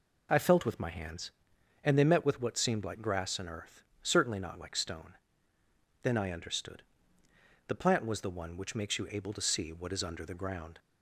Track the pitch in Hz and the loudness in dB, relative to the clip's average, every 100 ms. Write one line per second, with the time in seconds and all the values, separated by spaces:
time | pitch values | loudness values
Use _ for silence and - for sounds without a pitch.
0 | _ _ - 147 - 175 117 - 85 87 | _ _ 2 4 6 6 6 -2 -6 -6
1 | 80 87 - _ _ _ _ _ 147 143 | -10 -10 -12 _ _ _ _ _ 4 6
2 | 143 170 143 131 120 - - 110 95 98 | 8 6 4 0 -2 0 0 0 -2 -4
3 | 110 98 92 - 87 82 - - _ _ | 0 0 0 -6 -6 -10 -12 -20 _ _
4 | - 180 127 101 87 85 - - - 82 | 4 4 4 -2 -6 -10 -8 -4 -4 -8
5 | - - _ _ _ _ _ _ _ _ | -12 -20 _ _ _ _ _ _ _ _
6 | 131 113 98 85 - - - - _ _ | 0 2 0 -4 -6 -6 -6 -16 _ _
7 | _ _ _ _ _ _ - - 185 190 | _ _ _ _ _ _ -8 0 2 2
8 | 113 104 101 87 82 87 98 120 104 - | 0 -4 -4 -6 -8 -8 -6 -4 -4 -4
9 | 98 101 98 101 - - 80 82 87 92 | -4 -6 -6 -2 -2 0 -4 -6 -6 -4
10 | 90 82 82 90 95 90 80 82 _ _ | -4 -6 -10 -6 -4 -6 -8 -16 _ _